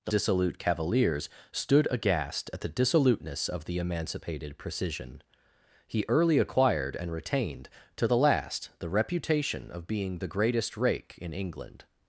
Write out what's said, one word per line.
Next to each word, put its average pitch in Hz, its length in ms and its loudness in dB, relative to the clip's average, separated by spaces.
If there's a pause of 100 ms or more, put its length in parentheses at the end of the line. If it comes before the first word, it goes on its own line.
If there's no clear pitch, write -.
The 101 80 0
dissolute 95 500 2
cavaliers 85 720 0 (200)
stood - 400 4
aghast 85 640 0
at - 80 -6
the - 80 -4
dissoluteness 120 800 2
of 82 160 -4
the 87 140 -2
emancipated 82 800 -4
precisian. 73 640 -6 (680)
He 107 200 0
early 156 300 4
acquired 98 580 2
and 85 160 -4
retained 80 580 -4 (260)
to 117 120 0
the 120 100 4
last 120 600 0
the 85 100 -6
reputation 113 840 -2
of 82 160 -8
being 95 320 -2
the 90 80 -4
greatest 110 500 0
rake 110 420 -2
in 85 140 -6
England. 76 520 -6 (240)